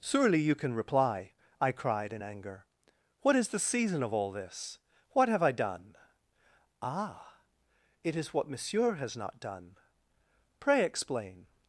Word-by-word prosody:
"Surely 245 - +5
you 150 -1 +3
can 145 -3 -3
reply," 115 -5 +1 0.3
I 135 - +4
cried 105 -4 -2
in 110 -2 -9
anger. 100 -1 -12 0.5
"What 280 0 +5
is 245 -5 +3
the 210 - -2
season 210 - +2
of 115 -2 -2
all 100 -2 0
this? 95 -4 -9 0.3
What 260 -1 +5
have 210 -5 +2
I 150 - +6
done?" 100 -4 -5 0.9
"Ah! - - -6 0.7
it 165 -1 -2
is 155 -1 -4
what 145 -1 0
monsieur 210 - 0
has 130 - -6
not - - -9
done." 95 -1 -11 0.8
"Pray 280 -2 +5
explain." 95 - -4
130 Hz, 150 wpm, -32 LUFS, -, 0.9 s, I